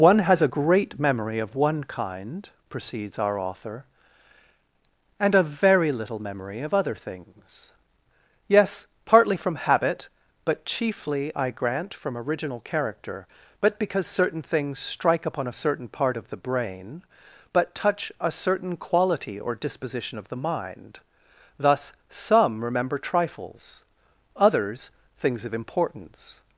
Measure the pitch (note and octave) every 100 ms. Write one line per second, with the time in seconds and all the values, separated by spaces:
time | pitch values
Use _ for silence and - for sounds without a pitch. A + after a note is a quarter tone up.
0 | D#3+ G#3+ F3+ F3 D3+ D3+ D3 F3+ - -
1 | C#3+ B2 A2 A2 G#2+ B2 D3 D#3 C#3 -
2 | G2+ F#2 G2+ F3+ - _ _ C3 - A#2
3 | G#2 - G#2 G#2 F#2 F#2+ A2+ A#2 - _
4 | _ _ _ _ _ _ _ _ _ _
5 | _ _ G3+ F#3+ D#3 D3 F#3+ F#3+ D#3+ B2
6 | G#2+ A2 G#2 G2 F#2+ G#2 D3 G3 D#3 G#2
7 | - F#2 E2+ - - - - _ _ _
8 | _ _ _ _ _ G3+ F#3+ - - _
9 | - A3+ A3+ G3 F#3 D3+ - C#3 C#3 -
10 | - _ _ _ - D3+ - - A3+ -
11 | - C#3+ C#3+ - C3 A#2 B2 C3 G3 -
12 | D3 A#2+ A#2+ D#3 D3+ A#2+ - D#3+ B2+ G2+
13 | - F#2+ F2+ - - _ G#3 G#3 G#3 G3
14 | F3+ - F3+ D#3+ - D#3+ C#3+ C3+ - -
15 | F3 E3 D#3 - B2 - D3+ C#3+ B2 -
16 | C3+ A#2 G2 G2+ B2+ B2+ A2 F#2+ F#2+ D#3+
17 | _ _ - - _ F3+ - - G#3 G3+
18 | - - E3+ - - F#3+ F3+ F3 - F3
19 | F#3 D#3+ - G2+ - A#2 C#3+ - B2 B2
20 | - A2 G2 B2+ D#3 D3 F#2 - G#2 -
21 | _ _ _ _ _ - C#3+ C#3+ - _
22 | _ - - D#3+ D#3 A2 A#2+ B2 B2+ C#3+
23 | - F3 E3+ - F2+ - - - _ _
24 | _ _ _ - G3 D3 G2+ A#2 - _
25 | _ _ C#3+ A#2+ A2+ A2+ A2+ - F3 A2
26 | D#2+ - - - _